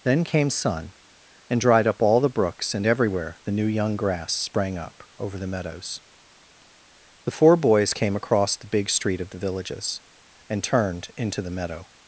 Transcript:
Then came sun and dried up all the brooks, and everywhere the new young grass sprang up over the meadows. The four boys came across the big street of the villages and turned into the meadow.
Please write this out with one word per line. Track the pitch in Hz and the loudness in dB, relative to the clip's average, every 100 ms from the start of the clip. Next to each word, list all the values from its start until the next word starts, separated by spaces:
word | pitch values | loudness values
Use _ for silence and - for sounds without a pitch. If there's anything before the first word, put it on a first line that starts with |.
Then | 127 143 | 4 2
came | 165 156 143 | 2 2 0
sun | - 127 80 82 - _ _ _ _ _ | 0 -2 -4 -8 -18 _ _ _ _ _
and | 120 | 2
dried | 120 113 | 4 6
up | 107 - | 4 2
all | 107 117 | 4 4
the | 139 | 2
brooks, | 120 90 - - | 0 -2 -2 -6
and | 104 104 | -2 0
everywhere | 120 113 92 80 - | 2 0 0 -6 -8
the | - | -4
new | 104 | -2
young | 107 107 107 | 0 0 -2
grass | 104 101 87 82 | 0 -2 -2 -4
sprang | - - 107 95 90 | -6 -4 -2 -2 -6
up | - - - - | -10 -14 -20 -10
over | 104 95 | -10 -6
the | 95 | -6
meadows. | 92 87 82 - - _ _ _ _ _ _ _ _ _ _ _ _ | -6 -8 -12 -12 -14 _ _ _ _ _ _ _ _ _ _ _ _
The | - | -10
four | - 156 | 4 6
boys | 170 143 107 101 | 6 6 4 4
came | - 107 | 0 -2
across | 101 - 104 101 | -2 0 2 2
the | - 104 | -2 -2
big | 107 101 | -2 -2
street | - 107 92 | -2 -2 -4
of | 90 | -6
the | 92 | -6
villages | 95 95 92 - - - _ _ _ _ - | -6 -6 -8 -8 -8 -10 _ _ _ _ -6
and | 104 | -6
turned | - 127 101 87 - - | 2 2 2 -4 -10 -6
into | 113 - | -4 -4
the | 92 | -6
meadow. | 90 87 82 92 _ | -6 -6 -8 -12 _